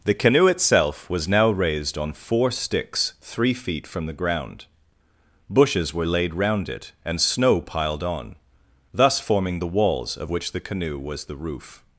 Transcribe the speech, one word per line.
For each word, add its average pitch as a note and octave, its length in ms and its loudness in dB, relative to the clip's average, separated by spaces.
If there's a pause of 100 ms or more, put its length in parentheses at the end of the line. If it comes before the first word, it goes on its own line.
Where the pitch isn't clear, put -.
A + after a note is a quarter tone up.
The G#2 120 2
canoe C3+ 320 4
itself F#2 640 2
was E2+ 160 -2
now G#2+ 240 4
raised D#2+ 440 -2
on D2+ 180 -4
four A#2 360 0
sticks - 720 -4
three B2 320 0
feet F2 320 -6
from E2 220 -6
the D2+ 100 -8
ground; D#2 480 -4 (800)
bushes F#2+ 460 4
were E2 140 0
laid F2 260 0
round G2+ 360 0
it - 220 -12 (140)
and E2 160 -4
snow B2 400 2
piled D#2 420 -4
on, D2+ 300 -6 (580)
thus B2+ 280 4
forming F#2 400 0
the F2 140 -4
walls E2 440 0
of D#2 140 -6
which E2+ 240 -4
the F#2 80 -4
canoe E2 360 -4
was C#2+ 280 -8
the D2+ 100 -10
roof. D2 480 -10 (140)